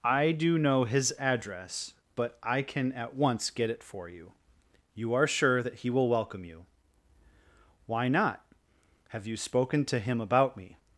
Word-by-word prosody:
"I 140 +6 +4
do 165 +1 +2
know 135 -4 +4
his 130 +2 +2
address, 130 -5 -3 0.2
but 120 0 -3
I 125 +3 0
can 135 -1 -3
at 115 0 -9
once 135 -5 +1
get 115 -2 -2
it 115 - -6
for 85 - -13
you. 85 -1 -19 0.6
You 115 +2 -4
are 130 +5 +5
sure 125 -4 +3
that 125 0 -6
he 125 - -4
will 130 -1 +3
welcome 110 -5 -1
you?" 85 0 -18 1.2
"Why 115 +2 -1
not? - - +2 0.7
Have 110 -1 -10
you 110 0 -5
spoken 130 +6 +1
to 130 -3 0
him 120 +1 -2
about 125 +3 +3
me?" 95 -2 -17
125 Hz, 170 wpm, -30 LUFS, 115-135 Hz, 1.2 s, are